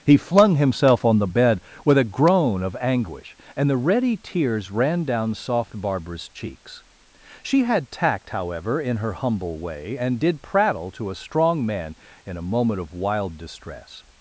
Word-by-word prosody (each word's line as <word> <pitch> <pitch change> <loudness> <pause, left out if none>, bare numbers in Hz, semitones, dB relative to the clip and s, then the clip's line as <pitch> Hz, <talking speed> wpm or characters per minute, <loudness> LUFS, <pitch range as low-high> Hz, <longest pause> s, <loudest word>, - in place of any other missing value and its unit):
He 145 -1 +9
flung 195 +4 +5
himself 135 -3 +4
on 110 -2 +5
the 100 - 0
bed 115 +2 +3 0.2
with 145 -2 +6
a 135 - +6
groan 130 - +2
of 95 - -5
anguish, 125 -2 -3 0.2
and 140 +1 +1
the 135 - +1
ready 225 - +1
tears 115 - -3
ran 150 +10 0
down 110 -5 -2
soft 120 -2 -4
Barbara's 85 -5 -6
cheeks. - - -14 0.6
She 270 -1 +2
had 230 - -1
tact, - - -1
however, 90 +4 -4
in 125 -2 -3
her 110 +1 -4
humble 95 -9 -4
way, 85 - -9
and 125 -1 -2
did 160 -2 0
prattle 200 - 0
to 100 -2 -7
a - - -9
strong 155 - 0
man 85 -7 -6 0.3
in 95 -3 -10
a 85 - -10
moment 110 +2 -1
of 85 -3 -9
wild 95 -2 -3
distress. 80 0 -15
115 Hz, 175 wpm, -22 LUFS, 95-145 Hz, 0.6 s, He